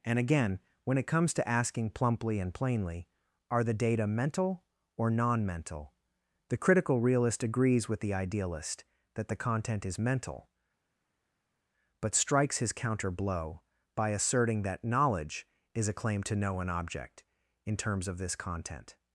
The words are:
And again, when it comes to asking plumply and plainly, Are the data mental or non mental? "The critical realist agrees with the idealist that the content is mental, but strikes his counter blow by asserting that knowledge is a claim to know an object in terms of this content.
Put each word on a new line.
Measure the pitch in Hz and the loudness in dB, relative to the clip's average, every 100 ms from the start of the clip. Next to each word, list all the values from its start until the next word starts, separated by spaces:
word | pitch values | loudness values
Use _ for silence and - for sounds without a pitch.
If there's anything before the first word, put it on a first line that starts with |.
And | 117 117 | 0 0
again, | 123 151 110 95 _ _ | 4 4 4 -2 _ _
when | - 131 | -2 0
it | 123 | 2
comes | 165 170 | 2 2
to | - - | 2 0
asking | 120 120 - 110 | 0 0 -2 -4
plumply | - 123 113 113 107 | 0 0 2 0 0
and | 92 | -2
plainly, | - 131 117 92 85 - _ _ _ _ | -2 -2 0 -2 -6 -12 _ _ _ _
Are | 120 | 0
the | 117 | 2
data | 107 117 113 104 | 2 2 2 2
mental | 110 143 - 185 185 _ _ _ | 0 0 0 -2 -2 _ _ _
or | - 113 | -2 2
non | 113 120 117 | 4 2 2
mental? | 101 85 - 78 73 _ _ _ _ _ _ | 0 -4 -8 -10 -10 _ _ _ _ _ _
"The | |
critical | 120 - 185 175 127 | 0 4 4 4 2
realist | 123 127 120 - | 4 4 2 0
agrees | 117 117 131 123 107 | -2 2 4 4 2
with | 107 | -4
the | 104 | -2
idealist | 95 95 104 92 80 - - - _ _ | -2 -2 -2 -2 -4 -8 -10 -14 _ _
that | - 107 | -8 -6
the | |
content | 107 120 110 107 107 | -4 -2 -2 -2 -4
is | 95 87 | -4 -2
mental, | 117 131 - 67 - _ _ _ _ _ _ _ _ _ _ _ _ _ _ _ | 0 0 -4 -12 -16 _ _ _ _ _ _ _ _ _ _ _ _ _ _ _
but | 110 | 0
strikes | - - 139 143 - | 0 2 2 2 0
his | 117 | -4
counter | - 117 107 95 | -2 -4 -2 -4
blow | 90 98 90 80 82 _ _ _ | -2 -2 -2 -4 -10 _ _ _
by | - 110 | -4 -2
asserting | 104 - 127 117 110 | 0 0 2 2 2
that | 98 90 | -2 -4
knowledge | 113 123 143 95 76 - - _ _ | -2 2 2 0 -4 -10 -14 _ _
is | 117 107 | -2 -2
a | |
claim | 104 117 101 | -2 -2 -2
to | 98 | -2
know | 104 101 92 | 0 0 -2
an | 92 | -2
object | 87 85 73 62 - _ _ _ _ | -4 -4 -8 -12 -18 _ _ _ _
in | - 107 | -6 -4
terms | 110 98 92 | -2 -2 -4
of | 87 | -6
this | 90 | -6
content. | - 92 85 - 71 52 - _ | -6 -6 -6 -8 -14 -16 -20 _